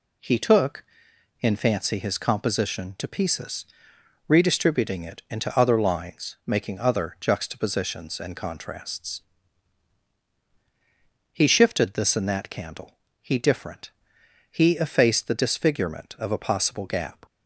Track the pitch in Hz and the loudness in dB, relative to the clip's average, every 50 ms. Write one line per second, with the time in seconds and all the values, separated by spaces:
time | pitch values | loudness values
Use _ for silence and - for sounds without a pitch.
0 | _ _ _ _ - - 127 113 - - 220 196 131 139 _ - _ _ _ _ | _ _ _ _ 0 0 0 0 6 6 6 6 6 2 _ -10 _ _ _ _
1 | _ _ _ _ _ _ _ _ - 117 104 101 - 117 107 92 - - 113 95 | _ _ _ _ _ _ _ _ 0 0 0 2 2 0 0 0 -2 -4 -4 -4
2 | 95 101 - - - - 107 101 - 117 104 - 104 - - - 92 95 98 - | -4 -6 -6 -2 0 0 0 0 0 -2 0 0 -2 -2 -4 -8 -8 -10 -10 -10
3 | - - - - 196 180 - - 107 - - - - _ _ _ _ - _ _ | -10 -8 -4 -4 -2 -2 -2 -6 -6 -10 -12 -12 -14 _ _ _ _ -20 _ _
4 | _ _ _ _ _ - 151 165 175 180 - - - 165 151 135 110 101 98 87 | _ _ _ _ _ 4 4 6 6 4 -2 2 0 2 2 2 -2 -2 -4 -6
5 | 82 85 - - _ _ - 110 - - - 131 123 120 117 110 107 95 90 82 | -8 -10 -12 -14 _ _ -8 -6 -6 0 4 4 4 6 4 4 2 2 0 0
6 | 87 87 - _ - - - _ _ - 110 104 - - 98 92 113 127 113 101 | -4 -10 -14 _ -16 -16 -16 _ _ -2 -2 -2 -2 -4 -8 0 0 0 0 0
7 | 85 80 - _ - - 104 - - - - - - 104 - 101 90 - - 92 | -4 -4 -8 _ 0 0 0 0 -2 -10 -6 -4 -4 -2 -2 -2 -4 -4 -6 -10
8 | 85 80 - - 90 90 87 - - 87 82 80 - - 78 - - - - - | -10 -12 -10 -10 -10 -10 -8 -6 -6 -8 -8 -8 -10 -10 -10 -10 -10 -12 -14 -12
9 | - - - - _ _ _ _ _ _ _ _ _ _ _ _ _ _ _ _ | -12 -12 -14 -14 _ _ _ _ _ _ _ _ _ _ _ _ _ _ _ _
10 | _ _ _ _ _ _ _ _ _ _ _ _ _ _ _ _ _ _ _ _ | _ _ _ _ _ _ _ _ _ _ _ _ _ _ _ _ _ _ _ _
11 | _ _ _ _ _ _ _ - 156 143 - - 233 226 - - 120 98 - - | _ _ _ _ _ _ _ 2 2 2 6 6 6 4 6 0 0 0 0 -2
12 | 107 - - 110 95 98 98 95 - - - - 85 80 78 - 80 - _ _ | -2 0 0 0 0 0 -2 -4 -6 -8 -12 -12 -12 -10 -12 -14 -16 -16 _ _
13 | _ _ _ _ _ - 131 120 - 147 131 - - 85 85 _ - - _ _ | _ _ _ _ _ -2 -2 2 2 2 0 0 -4 -14 -14 _ -18 -20 _ _
14 | _ _ _ _ _ _ _ _ _ _ _ - 160 170 170 - 160 143 - - | _ _ _ _ _ _ _ _ _ _ _ 4 4 4 4 2 -2 0 4 4
15 | 123 117 110 - - - 117 - 131 - - - - 160 147 - 95 82 78 82 | 4 4 4 0 -2 -2 -2 0 0 -2 -2 2 0 0 2 2 -4 -4 -4 -8
16 | - _ - - 117 101 107 - - - 101 95 - - - 107 98 92 - 90 | -12 _ -10 -8 -4 -4 -4 -4 -2 -2 -2 0 -2 -4 -4 -6 -6 -4 -4 -4
17 | 80 67 - _ - _ _ _ _ | -4 -6 -10 _ -20 _ _ _ _